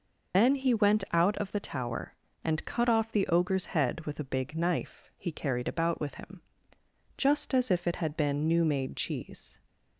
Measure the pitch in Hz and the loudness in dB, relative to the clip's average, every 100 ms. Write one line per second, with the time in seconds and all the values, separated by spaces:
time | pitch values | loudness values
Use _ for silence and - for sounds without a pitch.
0 | _ _ _ 190 247 277 262 226 208 214 | _ _ _ 2 4 2 2 4 4 2
1 | - 170 180 - 196 196 - 139 123 127 | 2 2 2 0 -4 -4 -4 -4 -2 -4
2 | - _ _ _ 160 156 - - 240 226 | -6 _ _ _ -2 -2 -2 0 2 2
3 | 220 208 - 175 180 190 - 170 131 - | 2 0 2 2 2 -2 0 0 0 -2
4 | 156 147 139 131 127 160 170 147 - - | -6 -6 -4 -4 -4 -2 0 0 -4 -14
5 | - _ 175 - 143 123 123 131 165 - | -20 _ -8 -4 -2 0 -2 -2 -2 -2
6 | 147 - - - _ _ _ _ _ _ | -6 -6 -14 -16 _ _ _ _ _ _
7 | _ - 269 294 - 254 254 180 - - | _ 0 2 2 2 0 2 0 0 -2
8 | 160 - 147 143 156 170 160 143 131 139 | -2 0 0 2 2 2 2 0 -2 -6
9 | - 139 - - - - _ _ _ | -4 -4 -6 -12 -14 -18 _ _ _